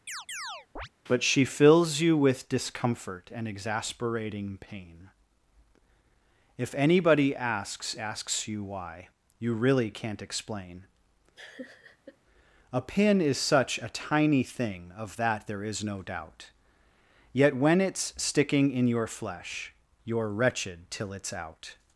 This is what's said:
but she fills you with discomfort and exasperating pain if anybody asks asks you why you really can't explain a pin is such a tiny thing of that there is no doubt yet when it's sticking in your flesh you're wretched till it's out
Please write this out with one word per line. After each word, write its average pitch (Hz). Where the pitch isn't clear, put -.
but 123
she 139
fills 156
you 165
with 135
discomfort 117
and 113
exasperating 107
pain 90
if 123
anybody 147
asks 113
asks 107
you 104
why 90
you 117
really 120
can't 104
explain 95
a 127
pin 202
is 147
such -
a 117
tiny 151
thing 92
of 110
that 113
there 101
is 104
no 101
doubt 85
yet 139
when 156
it's -
sticking 143
in 123
your 117
flesh -
you're 113
wretched 101
till 101
it's 98
out 82